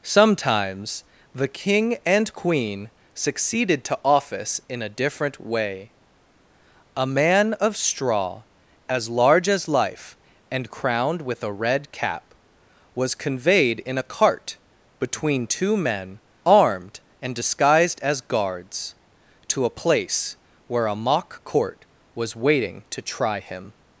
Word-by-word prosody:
Sometimes 110 - +3 0.3
the 135 +2 -1
King 210 - +1
and 210 +5 +3
Queen 115 - -2 0.2
succeeded 150 - 0
to - - -2
office 140 +1 +2
in 125 -2 -8
a 105 - -5
different 145 +5 -3
way. 105 -3 -4 1.0
A 130 - 0
man 175 +11 +4
of 210 +1 0
straw, 105 - 0 0.5
as 125 -3 -1
large 125 +10 +5
as 195 -5 +1
life 150 - -1 0.3
and 130 -4 -5
crowned 135 +7 -1
with 125 -4 -7
a 105 - -4
red 125 +7 -1
cap, - - -5 0.6
was 130 +1 0
conveyed 135 - +3
in 130 +1 -6
a 130 - -1
cart, - - +1 0.4
between 140 -6 -2
two 200 - +1
men 100 - -3 0.3
armed 110 - +5 0.2
and 125 -1 -6
disguised 155 +7 +4
as 140 0 0
guards, 95 -6 -4 0.5
to - - +1
a - - -2
place - - +1 0.3
where 120 -2 -1
a 105 - -2
mock 110 - -1
court - - -2 0.3
was 115 -1 -3
waiting 140 +5 +1
to - - -6
try - - -3
him. - - -14
130 Hz, 130 wpm, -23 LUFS, 115-165 Hz, 1.0 s, large